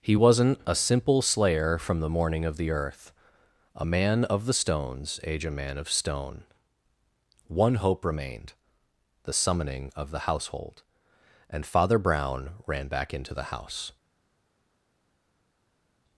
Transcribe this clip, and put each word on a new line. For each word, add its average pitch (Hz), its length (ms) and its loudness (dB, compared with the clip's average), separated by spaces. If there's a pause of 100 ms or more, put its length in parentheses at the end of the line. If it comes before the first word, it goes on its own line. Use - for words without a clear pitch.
He 107 140 2
wasn't 120 520 6
a 87 80 0
simple 127 460 2
slayer 82 580 2
from 85 220 -2
the 78 80 0
morning 82 380 0
of 78 100 -2
the 80 140 -2
earth; 71 420 -4 (640)
a - 80 -6
man 98 440 2
of 101 200 0
the 127 80 0
stones 71 720 -2
age 78 220 -4
a 80 60 -4
man 71 280 -6
of - 100 -10
stone. 69 540 -4 (1040)
One 110 280 4
hope 95 300 0
remained, 71 480 -6 (720)
the - 100 -8
summoning 69 600 -2
of 73 160 -8
the 73 100 -6
household; - 640 -6 (680)
and 76 160 -6
Father 95 320 4
Brown 73 540 0 (160)
ran 69 220 -4
back 69 240 -4
into 69 200 -8
the 65 120 -6
house. - 460 -10 (2250)